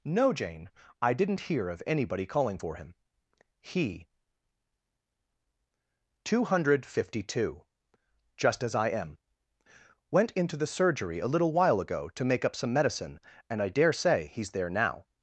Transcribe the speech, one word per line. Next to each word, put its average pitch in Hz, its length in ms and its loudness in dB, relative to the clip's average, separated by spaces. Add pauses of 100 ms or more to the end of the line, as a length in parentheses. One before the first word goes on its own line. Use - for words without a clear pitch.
'No, 220 300 2
Jane, 87 380 -6 (280)
I 120 140 4
didn't 190 280 0
hear 110 280 -2
of 87 160 -8
anybody 98 400 0
calling 117 320 0
for 85 220 -6
him. 80 180 -16 (680)
He 95 460 -4 (2250)
two 233 220 2
hundred 147 420 2
fifty - 480 -4
two 104 300 -2 (720)
Just 123 260 0
as 117 140 -4
I 110 140 0
Am. 85 280 -6 (960)
went 208 240 4
into 170 200 0
the 147 140 -2
surgery 110 480 0
a 85 80 -2
little 160 260 2
while 156 280 4
ago 78 300 -4
to - 140 -6
make 127 200 2
up 127 100 0
some 120 180 -4
medicine, 113 460 -2 (320)
and 107 100 -2
I 101 100 0
dare 151 220 4
say 107 360 0
he's - 240 -8
there 90 180 -2
now.' 95 340 0 (180)